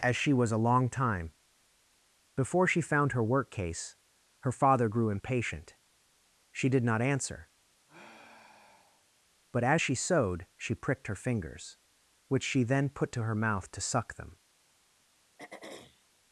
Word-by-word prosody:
As 125 -2 +3
she 150 - +3
was 120 -3 +3
a 110 - +1
long 120 +3 +4
time 115 -10 -2 1.0
before 175 +8 +2
she 175 -2 +4
found 145 -2 +2
her 125 -2 +1
work 130 +5 +1
case, 85 -1 -7 0.4
her 130 - -2
father 135 -2 +4
grew 115 +1 +1
impatient; 100 - -4 0.8
she 135 - 0
did 135 -1 +3
not 115 0 +2
answer, 135 0 -2 2.0
but 120 - -1
as 155 +6 +4
she 140 -4 +1
sewed 95 - 0
she - - -4
pricked - - -4
her 100 0 -8
fingers, 115 -10 -5 0.5
which 135 -1 0
she 130 -3 +2
then 135 +3 +1
put 155 +3 -4
to 120 - -3
her 110 0 -2
mouth 110 -3 -1
to - - -12
suck - - -2
them. - - -17
125 Hz, 140 wpm, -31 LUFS, 110-135 Hz, 2.0 s, long